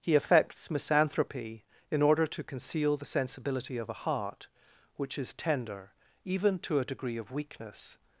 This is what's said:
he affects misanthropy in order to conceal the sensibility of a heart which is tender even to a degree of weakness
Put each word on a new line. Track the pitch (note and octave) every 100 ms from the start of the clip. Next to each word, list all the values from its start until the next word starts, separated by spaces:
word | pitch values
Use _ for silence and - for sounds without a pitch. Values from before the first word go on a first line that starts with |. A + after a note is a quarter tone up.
he | -
affects | D3+ - E3+ - - -
misanthropy | D3 - D3+ D#3 - C#3+ C3 A2+ A2+ _ _ _
in | D3
order | D3 D#3
to | D#3 -
conceal | C#3 C3 - D#3+ D3 C#3+
the |
sensibility | - D3 C3 - B2 C3 - A#2+
of | A2
a | A2
heart | D#3+ C3 G2+ - - _ _ _ _
which | - C3+ -
is | B2+
tender | - E3+ C#3 A2+ G2 G2 _ _ _
even | F#3 F#3 G3+ F#3
to | - D3
a |
degree | B2+ C3 B2+ A#2
of | G#2+
weakness | C3+ D3 - A2 - - - _ _